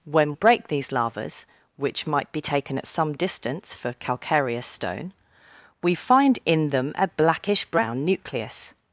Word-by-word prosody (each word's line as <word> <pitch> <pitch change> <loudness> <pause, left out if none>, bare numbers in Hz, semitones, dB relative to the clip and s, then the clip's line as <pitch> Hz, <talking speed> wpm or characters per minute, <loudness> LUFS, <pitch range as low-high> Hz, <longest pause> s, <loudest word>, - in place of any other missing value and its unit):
When 150 -1 +3
break 220 +11 +4
these 140 -3 -1
lavas, 115 -3 -3 0.3
which - - -3
might 145 -2 -1
be 155 - -4
taken 140 -2 -2
at - - -10
some 155 -3 -1
distance 165 - -2
for 120 - -6
calcareous 125 -1 -1
stone, 180 +4 -4 0.7
we 175 0 +3
find 260 +7 +5
in 155 -3 +3
them 135 +2 -1
a 195 - +3
blackish 165 +4 +2
brown 130 -2 0
nucleus. 190 +1 -4
150 Hz, 150 wpm, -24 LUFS, 135-175 Hz, 0.7 s, find